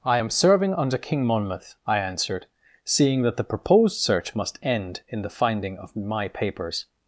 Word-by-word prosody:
'I 120 -1 +3
am 115 -2 0
serving 195 +1 +5
under 130 -5 0
King 140 0 -2
Monmouth,' 105 -6 -2
I 105 - +2
answered, 95 -3 -3 0.4
seeing 135 -3 +4
that 120 - 0
the - - -1
proposed 210 +2 +4
search 220 - 0
must - - -4
end 105 -9 -2
in 110 -4 -6
the 105 - -6
finding 100 -5 -1
of 95 +2 -16
my 105 -1 -3
papers. - - -5
115 Hz, 180 wpm, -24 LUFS, 100-140 Hz, 0.4 s, serving